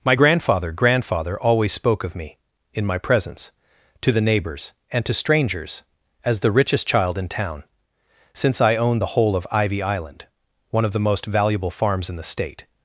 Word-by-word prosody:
My 130 -2 +5
grandfather 135 - +4
grandfather 110 -5 +1
always 115 -4 +3
spoke 110 -6 +1
of 90 - -7
me 80 -4 -12 0.3
(in 110 - -4
my 90 -2 -2
presence) - - 0 0.5
to 130 - +2
the 110 - +2
neighbors 105 -9 -1 0.2
and 120 -2 -1
to 120 - -1
strangers 120 - +1 0.4
as 120 -3 +1
the 110 +1 +1
richest 140 +1 +3
child 90 0 +1
in 95 - -5
town, 75 -4 -6 0.7
since 135 -3 +3
I 110 +1 +5
owned 120 0 +1
the - - -3
whole 110 -4 +3
of 90 -1 -3
"Ivy 100 -2 0
Island," 95 -7 -6 0.4
one 115 0 0
of 105 - 0
the 105 0 -2
most 105 -2 +1
valuable 105 -3 0
farms 95 -1 -1
in 85 - -8
the 80 - -11
State. - - -3
105 Hz, 180 wpm, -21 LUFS, 90-115 Hz, 0.7 s, My